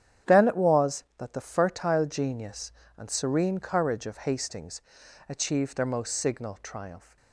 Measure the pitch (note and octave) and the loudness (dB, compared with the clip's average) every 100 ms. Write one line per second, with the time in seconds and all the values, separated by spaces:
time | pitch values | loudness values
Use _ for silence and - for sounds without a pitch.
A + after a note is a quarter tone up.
0 | _ _ - F#3 A3+ F#3 F3+ D3+ C#3+ - | _ _ 6 8 8 4 6 6 4 -2
1 | _ _ - C3 - - F3+ F3+ F3 D#3+ | _ _ -10 -10 -4 0 0 0 0 0
2 | D3+ C#3+ C#3 B2 G#2 - - - - - | 0 -2 -4 -4 -10 -12 -16 -16 -20 -18
3 | A2 - C3+ D3 F#3 F#3+ - F#3 D#3 A2 | -10 -4 0 0 0 -2 -2 0 0 -2
4 | G#2+ G#2+ - C3 - G#2 D#2 - _ - | -6 -6 -4 -4 -6 -10 -14 -16 _ -20
5 | - - - C#3 - C#3+ C3+ - B2+ A#2+ | -20 -20 -16 -8 -2 -2 -2 -2 -2 -2
6 | A2+ - C#3 A#2+ A2+ F#2+ - A2 G2 F2 | -4 -2 -2 -2 -10 -12 -14 -12 -12 -16
7 | - _ _ | -20 _ _